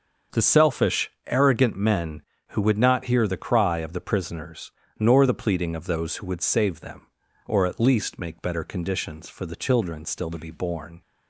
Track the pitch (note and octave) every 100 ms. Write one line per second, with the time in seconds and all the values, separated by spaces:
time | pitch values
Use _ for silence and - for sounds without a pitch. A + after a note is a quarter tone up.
0 | _ _ _ - - D3+ D#3 - G2 -
1 | - _ - B2+ C#3 A#2 B2 F#2+ G#2+ G2
2 | E2 D2+ _ _ _ - G#2 G#2 B2+ B2+
3 | - B2 G#2+ F#2 - A#2+ G2 E2+ D#2+ F2
4 | - G#2 F2+ E2 E2 E2 - _ _ _
5 | A2 C3 C3 A2 - F2+ E2+ E2 F2 E2
6 | E2 - F2+ F2 - A2+ G#2 E2 - -
7 | _ _ _ _ - G#2 F2+ - A#2+ A#2+
8 | - - E2+ E2 F2+ E2 D#2+ F#2 F2 F2+
9 | - D#2 - - D#2+ E2+ - B2+ F#2 D#2
10 | D#2+ - E2 E2 D#2+ D#2+ F2+ E2+ - E2+
11 | _ _